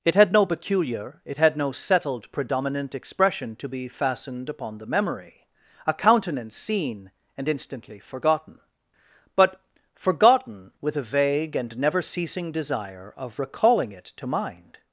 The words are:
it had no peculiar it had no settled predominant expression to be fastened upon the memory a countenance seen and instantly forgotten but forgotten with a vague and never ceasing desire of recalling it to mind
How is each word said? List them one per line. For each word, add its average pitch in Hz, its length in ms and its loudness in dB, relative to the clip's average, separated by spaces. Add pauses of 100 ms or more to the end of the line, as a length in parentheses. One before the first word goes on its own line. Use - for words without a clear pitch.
it 165 120 2
had 196 160 8
no 208 160 4
peculiar 143 800 -2
it 139 120 -8
had 147 200 4
no 143 160 -2
settled 143 580 0
predominant 139 640 -4
expression 139 600 -2
to 143 100 -10
be 127 220 -8
fastened 127 600 -4
upon 110 280 -8
the 107 100 -12
memory 131 580 -4 (420)
a 156 60 0
countenance 165 640 2
seen 123 560 -2 (260)
and 139 120 -4
instantly 123 500 -4
forgotten - 640 -2 (760)
but - 260 4 (340)
forgotten 160 760 4 (100)
with 147 140 -2
a 143 80 -2
vague 143 540 0
and 117 200 -4
never 151 240 2
ceasing 170 520 -2
desire 107 640 -4
of 127 240 -8
recalling 160 500 2
it 92 240 -18
to - 100 -12
mind 127 540 -8 (140)